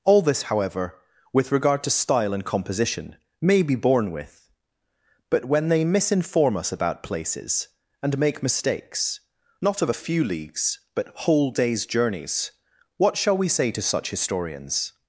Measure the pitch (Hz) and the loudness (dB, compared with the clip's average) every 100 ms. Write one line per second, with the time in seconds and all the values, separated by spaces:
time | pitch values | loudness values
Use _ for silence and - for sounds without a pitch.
0 | - 202 156 131 - 107 98 95 90 - | 6 6 6 0 0 0 0 -2 -6 -8
1 | _ _ _ 131 131 139 143 143 139 - | _ _ _ 0 2 2 2 2 0 -2
2 | - 131 104 98 - 101 92 95 117 - | 2 2 2 -2 -2 -2 -2 0 0 -2
3 | 78 - _ _ 170 196 156 123 127 127 | -10 -16 _ _ 2 4 2 2 4 4
4 | 104 78 71 _ _ _ _ _ _ _ | 2 -4 -10 _ _ _ _ _ _ _
5 | _ _ _ 160 127 147 160 165 160 196 | _ _ _ -2 2 0 2 2 2 0
6 | - 190 170 170 139 95 - 90 87 - | 2 0 0 2 2 2 -4 -2 -2 -2
7 | - 87 80 - - - - _ _ _ | -6 -6 -4 -8 -4 -6 -6 _ _ _
8 | 143 139 151 147 135 - 139 110 - - | -4 0 0 0 -4 -2 -2 -4 -6 -6
9 | - - _ _ _ _ 190 196 139 113 | -6 -8 _ _ _ _ -4 0 -2 -2
10 | - 165 123 82 78 - - - _ - | -2 -2 0 -2 -6 -6 -6 -6 _ -6
11 | - - - 151 139 120 120 113 - 117 | -6 -4 2 2 2 0 0 -2 -2 0
12 | 120 92 73 - - _ _ _ _ _ | 0 -2 -6 -8 -8 _ _ _ _ _
13 | 202 - 214 190 185 - 123 107 - 95 | 0 2 0 0 0 0 -2 -2 -4 -4
14 | - 98 - 92 85 71 69 - - _ | -4 -6 -4 -4 -4 -8 -6 -6 -6 _